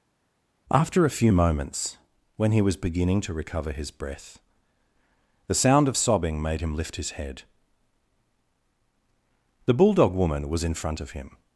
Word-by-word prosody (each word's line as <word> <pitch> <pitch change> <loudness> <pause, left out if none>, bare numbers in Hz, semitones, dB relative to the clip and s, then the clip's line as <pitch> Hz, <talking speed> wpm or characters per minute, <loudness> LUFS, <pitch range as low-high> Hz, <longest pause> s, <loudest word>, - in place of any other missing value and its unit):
After 165 +1 +3
a - - +2
few 115 -3 +3
moments, 85 -7 0 0.4
when 110 0 +1
he 110 -1 +4
was 100 -3 +1
beginning 90 +1 -1
to 95 -5 -8
recover 80 - -7
his - - -9
breath, 70 -1 -13 1.1
the - - -2
sound 135 +1 +5
of - - -2
sobbing 85 -9 +1
made 80 +1 -4
him 80 -3 -5
lift 80 - -7
his - - -5
head. 65 -4 -11 2.2
The 125 - +4
bulldog 185 - +5
woman 75 -6 -2
was 85 +1 -3
in 80 0 -3
front 80 0 -6
of - - -11
him - - -14
90 Hz, 150 wpm, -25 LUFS, 80-110 Hz, 2.2 s, sound